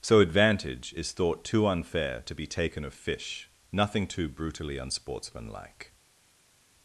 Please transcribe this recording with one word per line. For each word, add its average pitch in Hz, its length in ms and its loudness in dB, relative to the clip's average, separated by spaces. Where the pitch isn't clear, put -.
So 110 160 8
advantage 87 760 4
is 82 160 -6
thought 85 320 0
too 107 240 2
unfair 76 540 -2
to - 120 -12
be 73 140 -8
taken 80 380 -2
of 71 80 -10
fish; - 560 -8
nothing 104 340 2
too 80 220 -4
brutally 76 480 -6
unsportsmanlike. 58 1120 -10